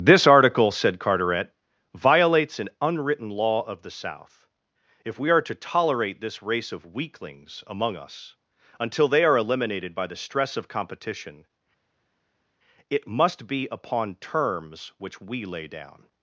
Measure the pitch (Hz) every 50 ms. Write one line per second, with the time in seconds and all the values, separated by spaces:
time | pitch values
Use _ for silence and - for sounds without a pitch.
0 | - 139 180 185 - 147 143 139 131 123 - 127 113 104 98 - - 107 92 90
1 | - 107 98 90 90 90 87 87 95 - _ _ _ _ _ _ _ _ - 92
2 | - 131 151 170 175 165 165 156 151 147 - - 107 - _ _ 143 156 170 160
3 | 139 139 147 - 117 107 101 101 107 110 110 110 - 113 101 87 - 90 - -
4 | - 90 76 73 76 _ _ _ _ _ _ _ _ _ _ _ _ _ _ _
5 | _ 113 107 - 135 156 170 165 156 - 113 _ - - - 175 170 156 135 120
6 | 110 98 92 82 110 110 - - 98 104 117 117 113 - - 82 - 82 85 120
7 | 165 156 - - 95 78 69 69 73 78 - - - - 104 98 110 117 98 78
8 | 71 69 - - - - _ _ _ _ _ _ _ _ _ _ 117 117 - -
9 | 151 131 135 156 170 160 139 120 110 110 127 127 123 110 101 95 85 90 85 95
10 | 92 85 87 - - - - 135 135 131 - 117 98 _ - 110 98 - 117 _
11 | - 117 - - - - 73 76 76 _ _ _ _ _ _ _ _ _ _ _
12 | _ _ _ _ _ _ _ _ _ _ _ _ _ _ _ _ _ _ 139 139
13 | - 110 107 131 160 175 - - 120 95 139 135 131 143 113 104 - - 127 117
14 | 110 104 87 _ - - - 160 143 117 95 85 80 80 80 - - - _ _
15 | 98 92 - - 101 95 123 127 107 92 87 82 80 76 87 78 71 65 - -
16 | _ _ _ _